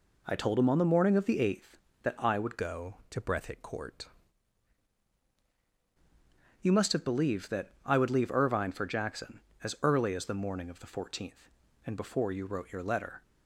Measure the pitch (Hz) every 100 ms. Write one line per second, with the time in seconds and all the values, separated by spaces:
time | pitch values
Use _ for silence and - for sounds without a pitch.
0 | _ _ - 98 110 110 127 147 170 170
1 | 190 196 196 214 110 - - - _ _
2 | 120 - 117 104 113 - 85 85 90 101
3 | - - - 82 - - - - 69 _
4 | - _ _ _ _ _ _ _ _ _
5 | _ _ _ _ _ _ _ _ _ _
6 | _ _ _ _ _ _ 185 196 196 -
7 | - 123 156 101 - 104 - _ - 139
8 | 127 131 117 127 135 113 98 - 98 113
9 | 107 - - - _ _ 107 - 147 143
10 | 110 92 - 101 98 92 87 87 - -
11 | 90 - 92 - - _ _ _ - 98
12 | 95 135 107 95 95 95 87 95 90 113
13 | 95 - _ _